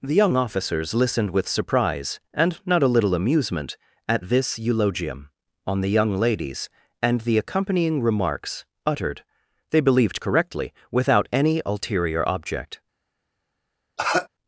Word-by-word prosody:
The 140 Hz, +3 st, -2 dB
young 205 Hz, -7 st, +5 dB
officers 95 Hz, -8 st, -1 dB
listened 120 Hz, -3 st, +2 dB
with -, -, 0 dB
surprise, 70 Hz, -1 st, 0 dB
and 165 Hz, +1 st, +1 dB
not 180 Hz, -3 st, +3 dB
a 135 Hz, -, +6 dB
little 115 Hz, -6 st, +3 dB
amusement, 90 Hz, -, 0 dB, 0.3 s
at 90 Hz, -, 0 dB
this 125 Hz, +3 st, +1 dB
eulogium 105 Hz, -, -2 dB, 0.4 s
on 95 Hz, 0 st, -1 dB
the 95 Hz, +1 st, -1 dB
young 105 Hz, -2 st, +2 dB
ladies, 105 Hz, -, -1 dB, 0.3 s
and 120 Hz, -1 st, +2 dB
the 115 Hz, -1 st, +1 dB
accompanying 175 Hz, -, 0 dB
remarks 110 Hz, -4 st, -1 dB, 0.2 s
uttered -, -, -2 dB, 0.5 s
they 160 Hz, -, +4 dB
believed 130 Hz, -8 st, +3 dB
correctly -, -, -1 dB, 0.2 s
without 130 Hz, +2 st, +3 dB
any 155 Hz, +3 st, +2 dB
ulterior 90 Hz, -5 st, -1 dB
object. -, -, -5 dB
115 Hz, 125 wpm, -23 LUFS, 95-135 Hz, 0.5 s, a